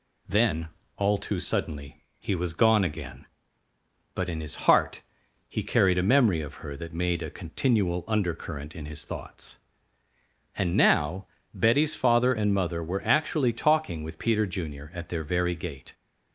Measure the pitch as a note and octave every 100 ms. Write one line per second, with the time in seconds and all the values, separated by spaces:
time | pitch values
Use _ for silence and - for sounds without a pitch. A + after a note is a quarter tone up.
0 | _ _ - G2+ A#2 D#2+ E2 _ _ -
1 | G2+ G#2 - F#2 - G#2 E2 D2 C#2 -
2 | _ _ - F2+ F2 E2 A2+ G#2+ F2+ D2
3 | C2+ C2+ - _ _ _ _ _ _ _
4 | _ - F2 E2 D#2 - - B2+ D2+ -
5 | _ _ _ _ _ A2 - A#2+ F#2+ F2+
6 | F#2+ C#3 A#2 E2 D2 - D2+ C#2+ E2+ E2
7 | F2 E2+ D#2+ - E2+ - C3 A2+ F2+ F2
8 | - A2 F2+ E2 - D2 D2 E2 D2 D#2
9 | - D#2+ - - - - _ _ _ _
10 | _ _ _ _ _ - F2+ F#2+ G3+ A2+
11 | D2+ F#2 - _ _ F#2+ A2 B2+ D3+ -
12 | B2+ A#2+ B2+ A2+ G#2 G2 F2 E2+ E2 F#2+
13 | G#2+ C#3+ - D#3+ B2+ A#2 D3+ D#3 - E2
14 | D#2+ - A#2 G#2+ G2+ F#2 D#2+ C#2+ D2+ F2
15 | E2+ E2+ D#2 F2 F2+ E2+ E2+ C#2 - -
16 | _ _ _